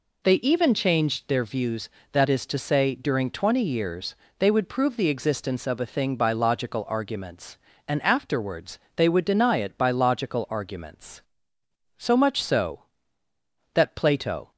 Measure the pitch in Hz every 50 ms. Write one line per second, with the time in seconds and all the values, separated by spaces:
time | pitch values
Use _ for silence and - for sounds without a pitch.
0 | _ _ _ _ _ 190 190 - - 262 320 339 349 285 214 - - 190 170 160
1 | 156 147 - - _ - 143 127 120 104 - 131 123 120 113 110 - - _ -
2 | _ _ - 147 135 135 139 127 - - - 135 - - 151 139 139 135 131 127
3 | 123 147 131 131 131 123 - - - 208 240 262 233 165 127 113 104 87 85 87
4 | - - - _ _ _ _ _ 190 202 214 220 196 _ - - 269 285 233 233
5 | 196 156 143 127 - 151 139 - - 139 127 123 - 135 123 110 123 - - 147
6 | 135 135 131 117 117 113 113 113 117 113 117 - - - - 113 104 - 110 110
7 | 107 - 113 98 95 90 87 - - - - _ _ _ _ _ _ - 147 151
8 | - - 233 285 - - 160 123 104 101 87 82 85 - - - _ _ _ -
9 | 165 170 165 180 165 - 196 208 233 247 202 123 101 98 - _ 131 127 123 127
10 | 127 123 123 - 135 - - 120 104 _ 110 107 101 90 98 87 82 76 - _
11 | - - - - _ _ _ _ _ _ _ _ _ _ _ _ _ _ _ _
12 | - - 240 254 277 277 269 - - - 147 117 95 82 71 - _ _ _ _
13 | _ _ _ _ _ _ _ _ _ _ _ _ _ _ _ 170 151 - _ -
14 | - 151 147 139 - 107 87 71 60 _ _